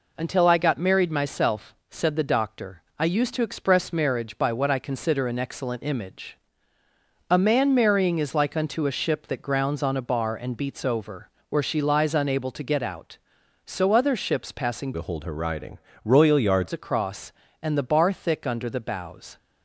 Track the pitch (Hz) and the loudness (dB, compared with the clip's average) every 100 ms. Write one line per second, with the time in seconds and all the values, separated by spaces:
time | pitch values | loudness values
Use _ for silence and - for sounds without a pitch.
0 | _ - 160 185 175 170 165 - 180 190 | _ -8 0 4 6 6 4 2 2 2
1 | 175 156 143 - 139 107 - _ _ - | 2 0 -2 0 0 0 -8 _ _ -2
2 | 160 151 135 123 107 - 95 95 _ - | -2 0 0 0 0 -6 -12 -12 _ -4
3 | 165 190 240 - 233 - - 185 - 165 | -2 0 -2 -2 -4 -2 2 2 2 -2
4 | 147 123 113 - 131 117 143 135 - 135 | 0 -2 -4 -2 -2 0 0 0 -2 -4
5 | - 139 127 120 127 - 127 123 147 131 | 0 0 0 -2 -6 -6 -6 -6 -4 -4
6 | 95 - - - _ _ _ _ _ _ | -6 -12 -18 -18 _ _ _ _ _ _
7 | _ _ _ 180 202 240 277 262 220 202 | _ _ _ 2 4 4 4 4 4 4
8 | 185 165 147 156 147 160 156 - 143 - | 2 0 0 0 0 0 -4 -2 -2 -2
9 | - 151 - 127 - 135 135 147 139 135 | -2 -2 -4 -8 -2 0 0 0 -2 -2
10 | 120 123 110 110 127 117 139 - 135 117 | -2 -2 0 -4 -6 -4 -6 -4 -2 -2
11 | 104 92 - _ _ 151 139 156 143 147 | -4 -14 -16 _ _ -2 0 -2 2 2
12 | 156 151 143 135 127 - 131 147 113 85 | 2 0 0 -2 -4 -8 -4 -2 -2 -8
13 | - - _ _ _ _ - - 190 220 | -16 -20 _ _ _ _ -18 -2 2 4
14 | 269 247 - 135 - - 123 120 135 82 | 2 -2 -2 -4 -4 -6 -6 -4 -6 -6
15 | 78 82 85 76 82 78 62 - _ - | -6 -6 -6 -4 -4 -4 -8 -16 _ -10
16 | 107 131 156 147 104 95 90 117 - 123 | 4 6 6 4 4 2 2 -6 -4 -2
17 | 98 98 - _ _ _ 156 147 127 151 | -2 -8 -18 _ _ _ -2 -2 2 2
18 | 180 190 - 156 135 120 120 120 113 98 | 2 0 -4 -2 -2 -4 -4 -4 -6 -8
19 | 85 - - - _ _ | -8 -14 -20 -20 _ _